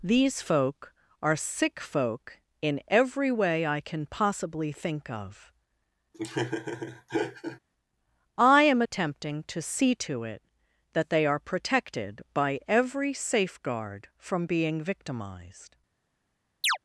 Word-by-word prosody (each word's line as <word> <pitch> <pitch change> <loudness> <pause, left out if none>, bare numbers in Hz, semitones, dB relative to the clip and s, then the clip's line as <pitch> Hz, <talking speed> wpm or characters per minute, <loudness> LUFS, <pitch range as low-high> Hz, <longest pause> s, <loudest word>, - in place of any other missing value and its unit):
These 255 +7 +3
folk 140 -4 0 0.3
are 155 +1 +3
sick 315 - -1
folk 120 -6 -4 0.2
in 150 -3 -1
every 260 +5 +4
way 170 -9 +2
I 150 0 0
can 155 -1 -7
possibly 170 -6 -2
think 150 0 -6
of. 100 -2 -12 2.9
I 270 +6 +9
am 265 -5 +6
attempting 155 -8 -3
to 165 - -6
see 250 - +2
to 130 - -5
it 110 -3 -10 0.5
that 160 0 0
they 155 -2 +4
are 145 +1 +2
protected 180 - -2
by 140 -2 0
every 255 +5 +2
safeguard 125 - -2
from 175 -3 -3
being 160 -2 0
victimized. 100 - -9
160 Hz, 105 wpm, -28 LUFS, 140-220 Hz, 2.9 s, I